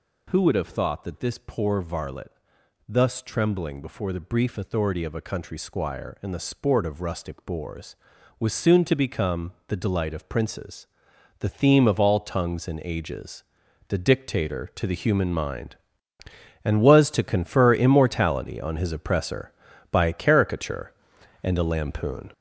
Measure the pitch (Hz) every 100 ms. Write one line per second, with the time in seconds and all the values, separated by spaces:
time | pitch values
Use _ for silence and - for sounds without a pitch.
0 | _ _ - 185 180 107 82 - 87 76
1 | 92 78 123 - - - 104 101 85 85
2 | 71 65 - _ _ _ _ _ - 113
3 | 123 - - - 107 95 80 71 69 -
4 | 101 90 80 117 123 - 90 110 104 87
5 | 80 80 - 92 - 78 - 95 76 67
6 | - - 98 85 - - 143 127 82 73
7 | 87 82 - 73 - 85 58 50 - -
8 | _ _ _ _ 110 - 170 175 170 143
9 | 131 - 95 85 87 - _ 95 95 90
10 | 80 78 _ 120 110 - - - - _
11 | _ _ _ _ 95 - 139 139 120 98
12 | 101 104 - 95 85 87 - 80 85 82
13 | 76 55 - - _ _ _ _ _ 98
14 | 90 131 - 92 76 67 - - 98 90
15 | 110 98 90 85 71 62 67 - _ _
16 | _ _ - - - _ 110 107 123 151
17 | 143 - 104 95 85 139 123 117 127 139
18 | 127 - 90 67 - 60 71 80 87 80
19 | - 87 - - - _ _ - _ 95
20 | 85 - - 151 117 - - 50 - _
21 | _ _ - _ 95 87 82 80 76 -
22 | 76 64 - -